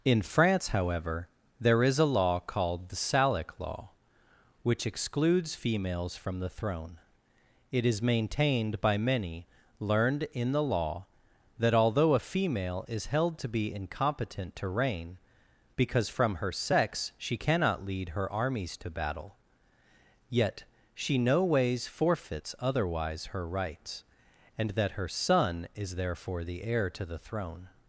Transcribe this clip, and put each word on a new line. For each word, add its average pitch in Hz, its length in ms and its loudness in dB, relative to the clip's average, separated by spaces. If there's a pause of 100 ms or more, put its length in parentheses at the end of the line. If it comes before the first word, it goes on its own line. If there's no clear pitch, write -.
In 117 200 6
France, 180 460 4
however, 85 580 0 (320)
there 117 240 6
is 131 160 4
a 160 60 6
law 92 340 4
called 90 500 -2
the 92 80 -12
'Salic' 131 640 0
law, - 320 -8 (720)
which 120 240 0
excludes 165 720 0
females 92 580 -2
from 92 240 -6
the 92 100 -2
throne; 85 520 -6 (720)
it 123 120 0
is 110 160 2
maintained 117 800 0
by 104 160 4
many 104 480 -2 (360)
learned 113 500 2
in 123 220 -2
the 147 100 2
law, 87 440 -2 (520)
that 113 160 4
although 117 400 6
a 117 60 2
female 98 680 -2
is 113 200 -4
held 160 320 0
to 127 100 -6
be 107 260 -2
incompetent 101 800 -4
to 98 140 -6
reign 92 480 -2 (580)
because 120 340 2
from 110 260 2
her 92 180 -4
sex - 640 0
she - 200 -4
cannot 147 520 0
lead 95 240 -4
her 98 200 -2
armies 110 460 -4
to - 160 -10
battle, 78 460 -6 (920)
yet 113 360 0 (280)
she - 240 -2
no 127 280 4
ways 127 420 2
forfeits - 720 -2
otherwise 85 680 -2
her 90 200 -6
rights, 87 560 -6 (540)
and 107 140 -2
that 101 200 0
her 92 160 -4
son 90 680 0
is 90 220 -6
therefore 90 480 -4
the 87 200 -8
heir 113 260 0
to 95 160 -6
the 82 140 -8
throne. 92 500 -8 (200)